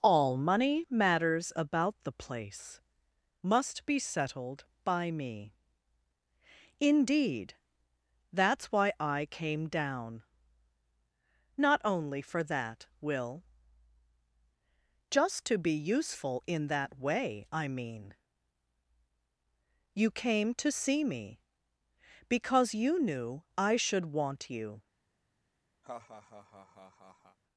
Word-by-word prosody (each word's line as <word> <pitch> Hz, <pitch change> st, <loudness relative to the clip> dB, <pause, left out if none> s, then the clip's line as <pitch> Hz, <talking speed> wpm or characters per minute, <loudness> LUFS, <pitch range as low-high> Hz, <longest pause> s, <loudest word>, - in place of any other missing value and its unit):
"All 140 Hz, -5 st, +7 dB
money 255 Hz, -, +2 dB
matters 170 Hz, -7 st, +3 dB
about 165 Hz, +5 st, -1 dB
the 140 Hz, -, -6 dB
place 115 Hz, -6 st, -11 dB, 0.6 s
must 235 Hz, +8 st, +2 dB
be 290 Hz, -2 st, +2 dB
settled 135 Hz, -, -4 dB, 0.2 s
by 175 Hz, -2 st, 0 dB
me. 115 Hz, -9 st, -8 dB, 1.3 s
Indeed, 280 Hz, -, +3 dB, 0.8 s
that's 190 Hz, +1 st, +3 dB
why 200 Hz, -1 st, +4 dB
I 145 Hz, 0 st, -1 dB
came 155 Hz, +1 st, -4 dB
down." 125 Hz, -8 st, -4 dB, 1.3 s
"Not 290 Hz, +1 st, +5 dB
only 150 Hz, -9 st, -1 dB
for 170 Hz, +3 st, -2 dB
that, 130 Hz, -8 st, -4 dB
Will?" 140 Hz, 0 st, -4 dB, 1.7 s
"Just 330 Hz, +7 st, +3 dB
to 225 Hz, -, +2 dB
be 165 Hz, +2 st, 0 dB
useful 140 Hz, -, -2 dB
in 165 Hz, -4 st, -1 dB
that 145 Hz, -2 st, -2 dB
way, 130 Hz, -7 st, -2 dB
I 160 Hz, -2 st, -2 dB
mean." 115 Hz, -6 st, -9 dB, 1.8 s
"You 220 Hz, +2 st, +3 dB
came 225 Hz, +1 st, +1 dB
to 295 Hz, +3 st, +1 dB
see 280 Hz, +2 st, +1 dB
me, 115 Hz, -, -5 dB, 0.9 s
because 245 Hz, 0 st, +3 dB
you 255 Hz, +11 st, +2 dB
knew 135 Hz, -, -2 dB
I 205 Hz, +5 st, +3 dB
should 195 Hz, -6 st, +1 dB
want 145 Hz, -2 st, -3 dB
you." 110 Hz, -3 st, -9 dB
160 Hz, 95 wpm, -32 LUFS, 135-220 Hz, 1.8 s, All